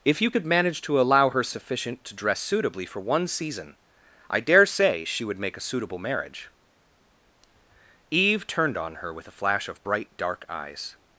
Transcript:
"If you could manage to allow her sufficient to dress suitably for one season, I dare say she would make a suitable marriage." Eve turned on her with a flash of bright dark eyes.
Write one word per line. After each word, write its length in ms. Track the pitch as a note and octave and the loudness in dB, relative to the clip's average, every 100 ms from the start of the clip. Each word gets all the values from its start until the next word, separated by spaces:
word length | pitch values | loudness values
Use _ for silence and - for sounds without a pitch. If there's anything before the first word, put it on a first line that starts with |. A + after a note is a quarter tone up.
"If 180 | C#3+ D#3 | 2 2
you 100 | A#3 | 2
could 180 | A#3+ D#3+ | 0 2
manage 340 | E3+ F3 D#3+ | 2 2 -2
to 180 | - C#3+ | 0 2
allow 280 | B2+ C#3 C3+ | 6 6 6
her 120 | B2+ | 2
sufficient 600 | A#2+ A2 - B2+ A#2+ A#2+ | -2 -6 -6 -6 -4 -8
to 100 | - | -12
dress 240 | G2+ G#2 G2 | -2 0 0
suitably 460 | - G#3 C#3 F#2+ | 0 0 0 -4
for 160 | F2+ G#2 | -8 -8
one 260 | G2 D3+ F3+ | -2 0 0
season, 500 | - D#3 G#2+ D2+ - _ _ _ _ - | -4 -4 -8 -12 -20 _ _ _ _ -2
I 80 | G#2+ | -2
dare 260 | A2+ F3+ | 6 6
say 400 | G3 - G3 F2 | 6 4 2 2
she 220 | D#2+ - | -4 -6
would 140 | A2 F#2+ | -4 -4
make 180 | G2 - | -4 -4
a 40 | |
suitable 380 | - B2 G2+ F2+ | -4 -2 -4 -6
marriage." 520 | G#2 B2 D2 - - _ _ _ _ _ _ _ _ _ _ _ _ _ _ _ _ | -4 -4 -6 -12 -20 _ _ _ _ _ _ _ _ _ _ _ _ _ _ _ _
Eve 360 | D#3+ G3 G#3+ - | 0 2 0 -2
turned 300 | - D#3 F#2+ | -2 0 -2
on 200 | E2 D#2+ | -6 -8
her 160 | F2 | -8
with 140 | E2 E2 | -10 -14
a 100 | - | -2
flash 300 | G2 G2+ - | 0 0 -2
of 160 | E2+ | -10
bright 340 | G2+ G#2 - - | -4 -4 -4 -4
dark 280 | F2+ F2+ - | -4 -4 -8
eyes. 480 | E2 D2 D2 - - _ | -10 -10 -12 -14 -16 _